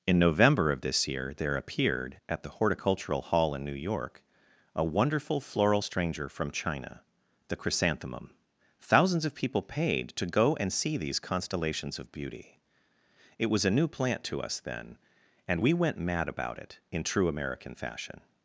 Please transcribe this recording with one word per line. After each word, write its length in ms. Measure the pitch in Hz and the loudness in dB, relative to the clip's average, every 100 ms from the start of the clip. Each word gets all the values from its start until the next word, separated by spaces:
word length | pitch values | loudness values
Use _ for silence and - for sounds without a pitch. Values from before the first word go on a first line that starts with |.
| - | 4
In 100 | 90 | 6
November 540 | 87 78 123 135 78 | 6 8 6 6 2
of 100 | 67 | 0
this 260 | 67 - - | -2 -2 -2
year, 260 | 65 65 69 | -4 -6 -4
there 180 | 76 | -2
appeared, 640 | 69 - - 127 64 64 - - | -2 -4 -2 0 -2 -6 -12 -8
at 140 | 85 | -8
the 80 | 73 | -8
Horticultural 720 | - 107 92 98 95 - 71 | -2 0 2 0 0 -2 -4
Hall 320 | - 85 80 | 2 2 2
in 100 | 71 | 0
New 120 | 71 | -6
York, 480 | 69 85 101 65 - _ _ _ _ _ | -6 -4 -4 -6 -12 _ _ _ _ _
a 80 | - | -2
wonderful 560 | 82 80 135 151 - 143 | 0 2 2 0 -2 -4
floral 440 | - 110 104 104 | -2 2 4 4
stranger 480 | 98 95 87 73 71 | 0 0 0 -2 -8
from 240 | - 73 | -4 -4
China 500 | - - 73 - - _ _ _ _ _ | -4 -6 -6 -8 -16 _ _ _ _ _
the 80 | 87 | -4
chrysanthemum. 800 | - - 87 73 69 60 - _ _ _ _ _ | -2 2 0 0 -6 -10 -12 _ _ _ _ _
Thousands 460 | - 120 185 170 | 4 4 6 2
of 100 | 151 | -2
people 280 | - 127 104 | -4 0 0
paid 480 | - 143 160 71 62 - | -2 -2 0 0 -2 -4
to 100 | 87 | 0
go 280 | 101 123 156 | 4 4 4
and 100 | 95 | 0
see 280 | - 156 147 | 0 -2 -2
these 200 | 73 71 | -2 -4
constellations 800 | - 92 - 90 80 78 73 - | -2 -4 -2 -2 0 -2 -6 -8
of 140 | 64 | -10
beauty. 480 | 76 69 58 - _ _ _ _ _ _ _ - - | -8 -8 -8 -16 _ _ _ _ _ _ _ -20 -4
It 80 | 113 | 0
was 180 | 104 | 2
a 60 | 98 | 4
new 180 | 110 160 | 4 2
plant 340 | - 127 107 | 0 -2 -2
to 180 | - 69 | -4 -6
us 180 | 64 - | -4 -8
then, 380 | 69 58 57 60 _ _ _ _ - | -8 -10 -10 -20 _ _ _ _ -4
and 140 | 85 | 2
we 120 | 120 | 2
went 240 | 175 165 - | 4 0 0
mad 320 | 87 87 78 | -2 0 -2
about 300 | - 60 58 | -4 -6 -8
it 220 | - - _ | -14 -20 _
in 140 | 82 | -6
true 240 | 78 104 87 | -2 2 2
American 480 | 73 69 64 60 62 | 0 -4 -6 -10 -10
fashion. 460 | 60 57 - - _ _ | -10 -10 -12 -14 _ _